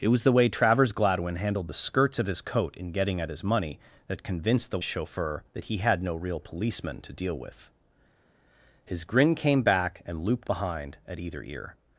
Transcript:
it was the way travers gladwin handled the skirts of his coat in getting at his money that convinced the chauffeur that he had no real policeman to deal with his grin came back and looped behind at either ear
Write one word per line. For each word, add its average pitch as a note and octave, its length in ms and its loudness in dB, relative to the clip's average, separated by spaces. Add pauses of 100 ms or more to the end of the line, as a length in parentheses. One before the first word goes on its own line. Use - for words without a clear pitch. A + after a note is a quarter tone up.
it - 60 0
was A#2+ 160 4
the C3+ 80 6
way B2 180 6
travers A#2 440 4
gladwin F#2 420 0
handled G2 320 -2
the E2+ 80 -8
skirts - 440 0
of A2+ 80 0
his F#2+ 140 -2
coat - 380 -2
in F2 160 -8
getting F#2+ 260 0
at E2 80 -2
his D2+ 160 -8
money F#2+ 360 0 (280)
that F#2+ 160 -6
convinced G2 480 0
the F#2 100 -2
chauffeur D#2 680 -4
that - 140 -10
he A2 100 -4
had F#2+ 260 2
no F2 140 -2
real E2+ 240 -4
policeman E2 600 -4
to - 100 -14
deal E2+ 260 -4
with - 320 -14 (1120)
his F2 200 -4
grin C#3+ 320 4
came C#3 260 4
back F#2+ 460 2
and E2 160 -6
looped A#2 260 0
behind F2 500 -4 (100)
at F2+ 140 -10
either D#2 220 -8
ear C2 340 -12 (240)